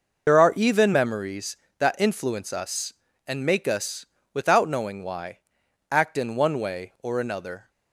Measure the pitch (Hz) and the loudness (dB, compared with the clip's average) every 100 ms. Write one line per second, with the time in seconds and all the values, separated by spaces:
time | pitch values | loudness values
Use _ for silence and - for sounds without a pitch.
0 | _ _ - 151 165 - 226 208 214 151 | _ _ 4 8 6 6 2 4 4 4
1 | 120 110 95 98 - - _ _ 139 - | 2 -2 -6 -8 -10 -14 _ _ -2 2
2 | 208 - 131 110 - 92 92 - - _ | -2 0 -4 -4 -6 -8 -6 -8 -10 _
3 | _ _ - 135 135 196 143 104 - - | _ _ -10 -4 0 0 0 -2 -4 -12
4 | - _ _ 139 151 202 180 135 107 98 | -18 _ _ -4 2 2 2 -4 -4 -6
5 | 92 90 87 - _ _ _ _ _ 147 | -8 -8 -10 -14 _ _ _ _ _ 0
6 | 156 143 120 113 151 143 104 90 92 _ | 0 -2 -4 0 0 0 -4 -6 -10 _
7 | 120 123 120 98 90 92 _ _ _ | -6 -4 -4 -6 -8 -12 _ _ _